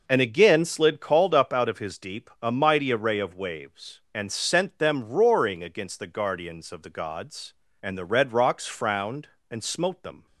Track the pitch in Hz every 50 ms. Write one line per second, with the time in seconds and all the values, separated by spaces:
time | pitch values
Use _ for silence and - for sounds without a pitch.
0 | _ - 131 131 131 117 110 151 208 214 165 156 170 - - - 160 156 156 -
1 | - - 147 160 185 190 156 143 131 - 135 127 120 113 104 - 107 98 - -
2 | - 95 95 110 _ - - _ - 117 120 131 151 156 156 151 143 131 120 107
3 | 104 113 107 101 101 90 87 92 95 90 82 78 69 69 _ - - - - -
4 | _ _ _ 110 101 98 - - - - - 175 196 190 _ _ 151 151 151 135
5 | 113 107 123 180 226 240 226 185 127 101 95 82 87 85 _ 107 101 90 - -
6 | 104 87 - 110 104 98 95 90 87 85 82 82 78 - 90 82 78 90 80 -
7 | 85 78 80 85 107 139 - - - - _ _ _ _ _ _ - 98 95 92
8 | 90 85 110 127 139 127 110 120 123 139 165 - - - - - 120 107 101 101
9 | 98 107 127 147 151 _ _ _ _ _ 120 117 - - - - 170 190 180 _
10 | - 82 67 80 _ _ _ _